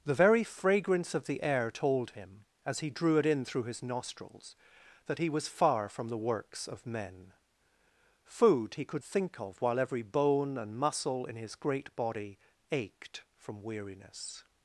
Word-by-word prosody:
The 145 - +1
very 210 +8 +8
fragrance 190 -3 +2
of 155 -5 -2
the 140 -3 -3
air 130 -6 +2
told 135 -3 0
him, 100 0 -17 0.2
as 140 - -2
he 155 -1 -3
drew 160 +3 +3
it 150 - +5
in 150 -5 +3
through 130 +1 -2
his 120 +1 -8
nostrils, 125 0 -8 0.5
that 155 -1 -3
he 170 0 +2
was 155 -1 -1
far 110 - +3
from 120 +1 -7
the 120 - -4
works 110 -1 -3
of - - -12
men. 95 -5 -9 0.9
Food 110 -2 +5
he 145 -2 -5
could 150 +3 -6
think 190 - -2
of 100 -3 -10
while 120 0 +2
every 130 -2 -1
bone 140 +4 +2
and 110 -1 -8
muscle 130 -2 0
in 125 - -10
his 110 -2 -10
great 140 -2 -3
body 110 -4 -4 0.3
ached - - -5 0.2
from 105 -1 -12
weariness. 100 -3 -10
125 Hz, 170 wpm, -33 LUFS, 110-150 Hz, 0.9 s, very